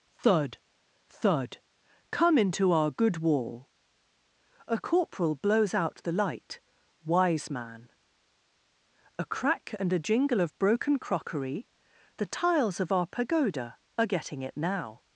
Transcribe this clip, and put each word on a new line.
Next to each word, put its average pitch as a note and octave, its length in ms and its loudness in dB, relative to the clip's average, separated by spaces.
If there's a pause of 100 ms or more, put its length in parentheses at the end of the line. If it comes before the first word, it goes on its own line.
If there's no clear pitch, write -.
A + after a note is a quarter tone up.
Thud! D#3 480 2 (500)
Thud! D3 520 -2 (520)
come E4 260 4
into G3 340 2
our D#3 200 2
good G#3+ 260 0
wall. B2+ 520 -2 (960)
A A3+ 120 -2
corporal F#3+ 560 0
blows G#3 380 0
out F3+ 300 -2
the E3+ 80 -2
light; F3 480 -4 (440)
wise E3+ 460 2
man! A#2 400 -10 (1300)
A F3 60 -6
crack - 540 -4
and F#3 140 0
a F3+ 60 0
jingle A#3+ 400 2
of F3 180 -2
broken A#3 420 2
crockery D#3 680 -4 (500)
the G#3 80 -2
tiles D4 540 0
of F3+ 120 -2
our F3+ 160 2
pagoda G#3 680 -2 (200)
are A3+ 80 2
getting C#3 360 -4
it C3 140 -8
now. D3+ 460 -4 (140)